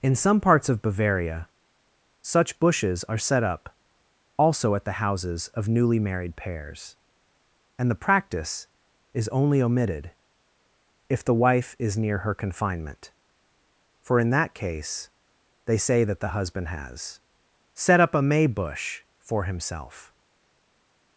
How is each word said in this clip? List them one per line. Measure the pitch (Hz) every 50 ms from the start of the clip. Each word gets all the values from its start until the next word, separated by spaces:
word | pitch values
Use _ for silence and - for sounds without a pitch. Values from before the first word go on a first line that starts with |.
| -
In | 131 135
some | - - 196 208 208
parts | - 190 165 143 -
of | - 127 107
Bavaria | - 110 98 95 107 104 98 92 87 82 80 82 85 _ _ _ _ _ _ _ _ _ _ _ _ _ _ _ -
such | - - 170 165 - - _
bushes | 165 175 165 - - 95 90 87 -
are | - 110 110
set | - - 139 127 117
up | 95 85 - _ - _ _ _ _ _ _ _ _ _ _ _ _ _
also | - 151 165 156 - - 110 101
at | 101 _
the | 104 92
houses | - 110 101 101 92 90 87 85 85 - - _
of | 117 101
newly | 107 113 117 120 117 117 113
married | 104 98 95 90 90 87 85
pairs, | - - 101 87 78 73 76 80 - - - - _ _ _ _ _ _ _ _ _ _ _ _ _ _ _ _
and | - 123 123
the | 110 -
practice | - - 196 196 - _ - 82 78 - - - - _ _ _ _ _ _ _ _ _ -
is | 120 110
only | 107 - 131 139 147 143 139
omitted | 123 117 120 123 123 101 82 76 80 87 _ _ _ _ _ _ _ _ _ _ _ _ _ _ _ _ _ _ _
if | _ 135 - -
the | - 120
wife | 113 120 127 127 123 123 - -
is | _ 120 107 95 110
near | 110 107 104 98
her | 101 107 98
confinement; | - - 98 90 - 107 98 92 82 80 73 67 _ - - _ _ _ _ _ _ _ _ _ _ _ _ _ _ _ _ _ _
for | _ - 127 120
in | 117 117
that | 127 147 160 - _
case | - 104 90 82 78 76 - - - - _ _ _ _ _ _ _ _ _ _ _ _
they | - 113
say | 107 - - 127 120 117
that | 104 98 -
the | - -
husband | 82 104 98 87 _ 95 90 78
has | 90 76 69 62 62 - - - - - _ _ _ _ _ _ _ _ _ _ _
"set | - - - 180 175
up | 170 160 -
a | 151 139
May | 143 147 156 156
bush | 143 107 101 90 76 71 - - - - - _ _ _ _
for | _ - 113 104 92
himself." | 95 95 85 - - 87 80 67 60 - - - - _ _ _ _ _ _ _ _ _ _ _ _ _ _ _ _ _ _ _ _ _